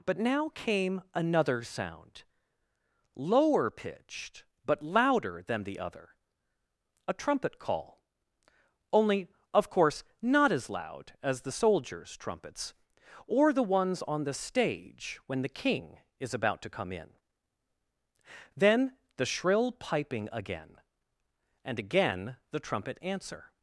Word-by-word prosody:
But 185 0 0
now 270 +8 +1
came 190 - -1
another 165 -7 +2
sound; 120 - -9 0.9
lower 250 - +4
pitched - - -12 0.2
but 150 0 +1
louder 205 - +3
than 110 0 -2
the 100 0 -9
other; 90 -2 -10 0.9
a 190 - 0
trumpet 290 - -1
call, - - -5 0.9
only 205 -3 +4 0.3
of 205 +2 +5
course 160 -5 +4 0.2
not 285 +5 +6
as - - -1
loud - - -9
as 135 -2 -1
the 135 - -7
soldiers' 145 - +1
trumpets - - -9 0.5
or 300 +5 +6
the 265 -1 +3
ones 190 -4 +1
on 150 0 -3
the 140 -1 -3
stage - - -2
when 130 0 -2
the 135 - -3
King 270 - -2 0.2
is - - -6
about - - 0
to - - -10
come - - -8
in. - - -11 1.4
Then 235 +6 +5 0.2
the 130 - +1
shrill 210 - +2
piping 145 - -4
again; 95 -10 -8 0.9
and 130 -2 -5
again 120 - +1
the 150 - -4
trumpet 130 - -5
answer. 195 - -7
185 Hz, 125 wpm, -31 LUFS, -, 1.4 s, not